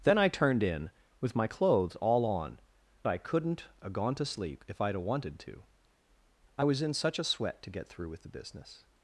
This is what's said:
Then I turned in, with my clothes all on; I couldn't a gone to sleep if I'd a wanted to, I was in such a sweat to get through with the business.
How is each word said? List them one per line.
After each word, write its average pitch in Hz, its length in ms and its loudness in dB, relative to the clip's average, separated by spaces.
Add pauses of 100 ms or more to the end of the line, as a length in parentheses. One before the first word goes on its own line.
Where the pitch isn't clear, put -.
Then 202 140 6
I 196 120 6
turned 131 340 4
in, 82 260 0 (300)
with 123 160 -2
my 110 120 2
clothes 107 500 4
all 120 280 2
on; 82 340 -4 (480)
I 92 100 0
couldn't 165 480 -2 (160)
a 101 80 -10
gone 107 260 -2
to 147 100 -2
sleep 85 420 -8
if - 140 -8
I'd 101 140 0
a 92 40 -4
wanted 92 400 -4
to, - 240 -16 (920)
I 143 80 0
was 143 180 2
in 151 120 -2
such 160 260 -2
a 165 60 -4
sweat - 380 -2
to - 80 -12
get 92 160 -8
through 85 220 -10
with 80 140 -12
the - 60 -16
business. - 560 -16 (200)